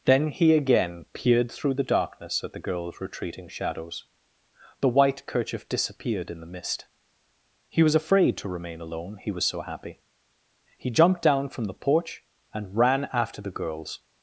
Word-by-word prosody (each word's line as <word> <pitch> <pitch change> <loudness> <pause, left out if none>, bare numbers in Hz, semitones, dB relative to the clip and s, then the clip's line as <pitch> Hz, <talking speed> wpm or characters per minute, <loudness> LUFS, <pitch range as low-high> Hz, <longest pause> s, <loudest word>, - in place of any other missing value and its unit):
Then 135 +4 +5
he 160 +1 +5
again 95 - +2
peered 120 -1 +3
through 140 -2 -1
the 140 - +1
darkness - - -1
at - - -8
the - - -9
girls' 85 -1 -5
retreating - - -8
shadows. 85 +1 -6 0.7
The 135 - +4
white 135 +1 +4
kerchief - - -3
disappeared - - -2
in 85 - -8
the 80 - -13
mist. 90 0 -5 0.8
He 165 - +4
was 155 0 +5
afraid 170 +5 +4
to 100 - -6
remain 85 -2 -7
alone, 85 +5 -8
he 105 - -4
was 90 -3 -1
so - - 0
happy. - - -10 0.8
He 125 - -4
jumped 175 +8 +6
down 140 -3 +3
from 120 -4 -6
the 95 - -4
porch 160 - 0 0.3
and 105 -1 -7
ran 130 +4 +4
after 120 -4 -1
the 100 -1 -6
girls. 80 -3 -6
120 Hz, 170 wpm, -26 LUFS, 90-140 Hz, 0.8 s, jumped